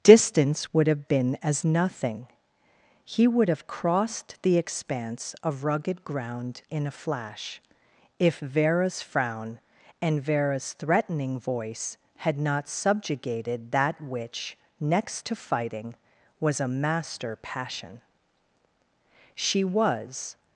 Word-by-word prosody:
Distance 160 Hz, -9 st, +9 dB
would 155 Hz, -1 st, +5 dB
have 145 Hz, -2 st, +2 dB
been 135 Hz, -3 st, +2 dB
as 150 Hz, -3 st, +1 dB
nothing. 160 Hz, -9 st, +1 dB, 0.8 s
He 230 Hz, +2 st, +5 dB
would 235 Hz, -5 st, +4 dB
have 155 Hz, -1 st, -1 dB
crossed 195 Hz, +6 st, -1 dB
the 185 Hz, -2 st, +5 dB
expanse 120 Hz, -8 st, -4 dB
of 145 Hz, -5 st, -3 dB
rugged 155 Hz, +5 st, -1 dB
ground 125 Hz, -4 st, -6 dB
in 150 Hz, -2 st, -2 dB
a -, -, -5 dB
flash, 130 Hz, -8 st, -6 dB, 0.6 s
if 170 Hz, -5 st, +4 dB
Vera's 155 Hz, +5 st, +2 dB
frown 115 Hz, -2 st, -2 dB, 0.4 s
and 155 Hz, -3 st, +2 dB
Vera's 140 Hz, -1 st, 0 dB
threatening 150 Hz, -, 0 dB
voice 115 Hz, -2 st, -4 dB, 0.2 s
had 155 Hz, -4 st, -1 dB
not 145 Hz, -1 st, 0 dB
subjugated 120 Hz, -, -2 dB
that 145 Hz, +4 st, +2 dB
which, 125 Hz, -5 st, -7 dB, 0.2 s
next 175 Hz, +8 st, 0 dB
to 230 Hz, -, -2 dB
fighting, 115 Hz, -, -4 dB, 0.5 s
was 150 Hz, -3 st, +1 dB
a 140 Hz, -, 0 dB
master 135 Hz, -4 st, -2 dB
passion. 130 Hz, -1 st, -8 dB, 1.3 s
She 195 Hz, -1 st, +2 dB
was 185 Hz, -, 0 dB
145 Hz, 115 wpm, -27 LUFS, 125-165 Hz, 1.3 s, Distance